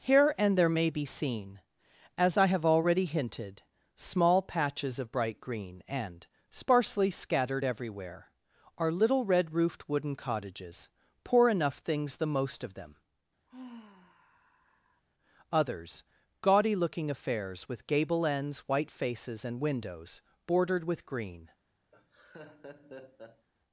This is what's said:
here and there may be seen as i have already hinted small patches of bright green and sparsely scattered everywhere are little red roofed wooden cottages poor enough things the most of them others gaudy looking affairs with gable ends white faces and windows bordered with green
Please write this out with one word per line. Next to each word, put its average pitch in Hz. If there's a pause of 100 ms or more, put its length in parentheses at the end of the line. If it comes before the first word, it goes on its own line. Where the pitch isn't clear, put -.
here 277
and 202
there 170
may 165
be 147
seen 107 (580)
as 180
i 196
have 175
already 170
hinted 123 (340)
small 180
patches 143
of 127
bright 113
green 95
and 98 (240)
sparsely 220
scattered 135
everywhere 101 (480)
are 160
little 220
red 180
roofed 170
wooden 143
cottages 95 (340)
poor 240
enough 165
things 147
the 160
most 135
of 98
them 76 (2500)
others 104 (400)
gaudy 208
looking 160
affairs 104
with -
gable 156
ends 143
white 147
faces 120
and 120
windows 104 (280)
bordered 180
with 165
green 90 (2250)